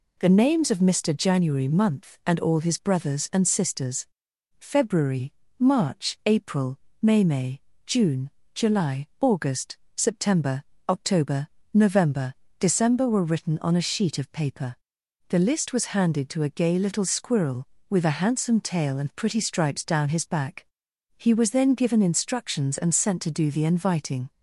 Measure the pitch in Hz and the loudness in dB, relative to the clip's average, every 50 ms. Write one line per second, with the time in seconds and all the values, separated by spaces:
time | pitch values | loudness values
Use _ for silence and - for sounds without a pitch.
0 | _ _ _ _ - 175 185 202 233 277 330 330 302 - 226 170 185 185 180 - | _ _ _ _ 4 6 6 6 6 4 2 0 0 0 0 2 2 2 2 2
1 | - - 151 - - 190 185 185 175 156 143 135 131 135 151 180 220 202 139 - | -2 -4 -4 0 0 0 2 2 2 0 0 0 0 0 2 2 2 0 -2 -4
2 | - - - _ _ - 175 165 - 165 160 156 156 170 165 - _ 202 190 175 | -10 -20 -20 _ _ -2 0 0 0 0 0 0 0 -2 -4 -2 _ -2 -2 0
3 | - 147 139 143 - - - 190 185 - - - 185 - - - 135 127 131 - | 0 -4 -4 -4 -6 -2 0 0 0 0 0 -2 -2 -4 -4 -6 -6 -6 -6 -8
4 | - _ _ _ _ _ _ _ _ _ _ _ - - - 285 277 208 - 165 | -10 _ _ _ _ _ _ _ _ _ _ _ -16 -2 0 0 0 2 0 0
5 | 143 135 131 131 127 143 _ _ _ _ _ _ 254 262 285 254 175 131 - _ | 0 0 -2 -4 -6 -8 _ _ _ _ _ _ 2 2 4 4 0 -2 -4 _
6 | - - - _ _ 214 220 208 - - - 143 131 127 135 _ - - _ _ | -8 -10 -10 _ _ 0 0 0 0 -4 -4 -4 -4 -4 -6 _ -18 -20 _ _
7 | - 220 220 214 196 170 143 131 127 131 135 - _ - - _ _ - - 254 | 0 2 4 4 4 2 2 0 -2 -6 -8 -10 _ -20 -20 _ _ -4 0 2
8 | 220 165 135 131 131 143 _ _ _ _ _ - 233 214 214 202 170 139 131 135 | 2 2 0 -2 -4 -8 _ _ _ _ _ -2 0 2 2 2 0 0 -2 -4
9 | 147 _ _ _ - 269 214 156 - 139 135 - - - - _ - _ _ - | -8 _ _ _ 0 0 0 0 -2 -4 -4 -4 -8 -12 -16 _ -20 _ _ -2
10 | - 226 214 _ - 208 190 170 139 139 131 139 - - - - _ - 185 - | -2 -2 -2 _ 0 2 2 2 2 0 -4 -4 -8 -14 -20 -12 _ -4 -4 -4
11 | _ - 202 170 143 139 143 139 147 _ _ - _ _ - 208 214 202 180 202 | _ 0 2 2 2 0 -2 -4 -4 _ _ -20 _ _ 2 4 4 4 4 2
12 | 175 147 131 139 131 131 - _ - - _ _ - 175 - - 226 233 247 240 | 2 2 0 -2 -6 -8 -10 _ -20 -20 _ _ -2 0 2 2 2 2 2 2
13 | 269 247 220 202 175 156 165 156 _ 165 156 156 - 170 170 175 165 - - - | 0 0 0 0 0 0 -2 -2 _ -4 -4 -2 0 0 0 0 0 -2 -2 -2
14 | 208 175 - - 135 _ - - 156 135 _ - 135 123 127 _ _ _ _ _ | -2 -2 -2 -4 -8 _ -6 -4 -4 -4 _ -6 -10 -10 -10 _ _ _ _ _
15 | _ _ _ _ _ _ - 175 180 220 302 320 - - - 240 - - - 202 | _ _ _ _ _ _ 0 2 2 2 0 -2 -4 -4 -4 -4 -4 -2 0 0
16 | 185 170 151 147 135 - - 160 151 143 _ - 170 165 175 180 196 202 190 220 | 2 2 0 -2 -4 -4 -4 -4 -4 -4 _ -2 0 0 2 0 -2 -2 -2 -2
17 | 196 - - - - - 247 214 170 139 127 123 135 _ - - _ _ 202 185 | -2 -2 -4 -6 -2 -2 0 0 0 0 -2 -6 -10 _ -20 -20 _ _ 0 2
18 | 165 160 147 151 180 220 254 247 - - 233 208 - - 175 175 151 139 135 135 | 2 2 0 0 0 0 0 -2 0 0 0 0 0 -2 -2 -2 -2 -2 -2 -4
19 | 143 143 _ - - 214 - 226 - - - - 160 143 131 - - - 170 151 | -6 -8 _ -4 -4 -2 -2 -2 -4 -2 0 0 0 0 -2 -4 -4 -2 0 0
20 | 147 143 160 170 - _ 190 156 135 131 - - _ _ _ _ _ _ _ _ | 0 0 0 -2 -2 _ -4 -4 -4 -4 -8 -14 _ _ _ _ _ _ _ _
21 | _ _ _ _ - 233 226 214 233 208 - 262 269 269 262 - 254 220 240 214 | _ _ _ _ 0 2 2 4 2 2 2 2 2 2 2 2 0 2 4 4
22 | 202 175 165 - - - - 240 _ - - 156 139 135 139 - 175 170 160 - | 2 2 2 0 -2 -2 -6 -6 _ -6 -4 -2 -2 -2 -2 -2 -2 0 0 0
23 | - 220 185 170 - 170 151 - 156 151 143 151 151 160 180 170 - 196 175 156 | 0 0 -2 -2 -4 -6 -2 0 -2 0 0 0 0 0 0 0 0 0 -2 -2
24 | - - 139 127 127 - _ _ | -4 -4 -6 -6 -6 -8 _ _